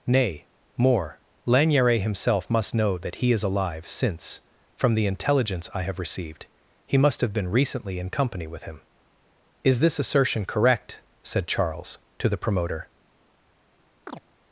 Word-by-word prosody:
Nay 125 - +1 0.3
more, 120 -10 +1 0.2
Lanyere 125 -3 +4
himself 100 -1 +1
must 115 -3 +2
know 105 -5 0
that 90 - -8
he 125 -1 +1
is 110 -2 +2
alive, 95 -5 -3
since, 95 -11 +1 0.3
from 120 -3 +1
the 110 -1 +1
intelligence 100 -2 0
I 95 - -3
have 95 0 -6
received, 85 -2 -2 0.4
he 135 - +1
must 140 -1 +4
have 105 - -1
been 100 -4 -3
recently 120 -5 0
in 90 +1 -6
company 95 - -3
with 80 0 -12
him." 75 -3 -13 0.8
"Is 130 -2 +4
this 165 -3 +5
assertion 135 -7 +3
correct?" 115 +4 +1 0.2
said - - -1
Charles, - - -2 0.2
to - - +1
the - - -2
promoter. 85 -5 -3
105 Hz, 145 wpm, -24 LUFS, 90-125 Hz, 0.8 s, this